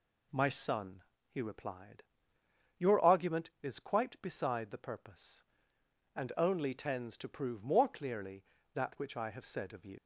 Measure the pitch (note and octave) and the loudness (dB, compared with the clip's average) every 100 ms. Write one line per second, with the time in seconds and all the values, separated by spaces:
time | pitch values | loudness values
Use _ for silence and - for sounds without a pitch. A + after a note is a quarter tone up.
0 | _ _ _ C3+ C#3 - - A#2 F#2+ F#2+ | _ _ _ 2 2 2 0 -2 -2 -14
1 | _ _ _ C#3 A2 G2+ A2 F#2 G#2 G#2+ | _ _ _ -4 -4 -4 -8 -10 -16 -20
2 | - _ _ _ _ _ _ _ F3+ G#3 | -20 _ _ _ _ _ _ _ 4 8
3 | E3+ F#3 F3 D#3+ D#3+ _ C#3 - - G3+ | 8 8 4 -2 -4 _ -8 -8 0 2
4 | B3 - F#3 - C#3+ A#2+ G#2+ A#2+ - A2+ | 2 -6 -8 -2 0 0 -2 -8 -8 -8
5 | - - - - _ _ _ _ _ _ | -10 -14 -14 -14 _ _ _ _ _ _
6 | _ - B2+ - E3+ F#3 C#3 B2+ D3+ B2+ | _ -6 -4 2 2 2 -2 -2 -2 -2
7 | A#2+ - B2+ - C3 A2+ A2+ F#3+ C4+ - | -4 -8 -10 -4 -4 -4 4 4 4 0
8 | C#3 A2 F#2+ G2 _ _ _ C#3+ C3 - | -4 -4 -6 -10 _ _ _ -2 -2 -4
9 | C#3 B2+ A2 A2 - - F#2+ G2 G2+ G2 | -6 -4 -6 -6 -6 -6 -6 -10 -14 -14